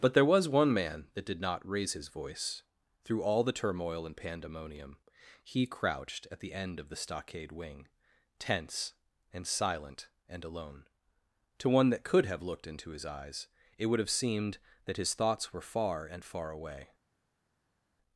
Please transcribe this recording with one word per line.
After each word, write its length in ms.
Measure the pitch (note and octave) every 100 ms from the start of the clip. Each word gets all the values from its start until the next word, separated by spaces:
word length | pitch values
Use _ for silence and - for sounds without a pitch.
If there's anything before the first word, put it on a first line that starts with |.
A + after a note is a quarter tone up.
But 140 | C3
there 100 | C#3
was 240 | C#3+ G3 E3+
one 240 | C#3 D3
man 320 | G#2+ E2 D2+ D2
that 140 | - -
did 120 | E2+
not 280 | - F2+ F#2+
raise 260 | G2+ G2
his 160 | E2 C#2+
voice. 540 | D#2 C#2+ - - - _ _ _ _
Through 180 | - A2
all 200 | F#2+ G#2+
the 100 | B2
turmoil 540 | - G#2+ F2+ E2+ E2 E2
and 100 | D#2
pandemonium 800 | E2+ E2+ D#2+ D#2+ D#2+ D2 C#2 C#2 _ _ - -
he 240 | - C3 B2+
crouched 600 | - F#2+ C#2+ C2+ - -
at 80 | -
the 140 | G2
end 260 | F#2+ F#2 E2
of 100 | D2
the 60 |
stockade 560 | D#2 - D#2 - - D#2
wing, 360 | D#2+ D#2+ C#2 C#2 _ _ _ _ _
tense, 540 | - G2 D2 - - _ _ _ _
and 140 | F2+
silent 640 | F2 - G2+ E2 C#2+ C2+ - _ -
and 160 | F2
alone. 420 | D#2+ E2 D#2 C#2+ - _ _ _ _ _ _ _
To 100 | C3
one 200 | B2+ C3
that 140 | A#2
could 220 | - F#3
have 180 | G2+ F2
looked 240 | F2 E2 D#2+
into 240 | D2+ E2+
his 140 | D#2
eyes, 420 | D#2+ D2 C#2+ - - _ _ -
it 100 | A2+
would 120 | A2+
have 120 | G2+
seemed 480 | - B2 G#2+ G#2 - - _
that 120 | - F#2+
his 180 | F2+
thoughts 380 | - A2 G#2+ -
were 80 | F2
far 440 | - A2+ G#2+ D#2+
and 180 | D#2 F2
far 280 | - F#2 D#2+
away. 380 | D#2 D#2+ C#2 C2+ _ _ _ _ _ _ _ _ _ _ _ _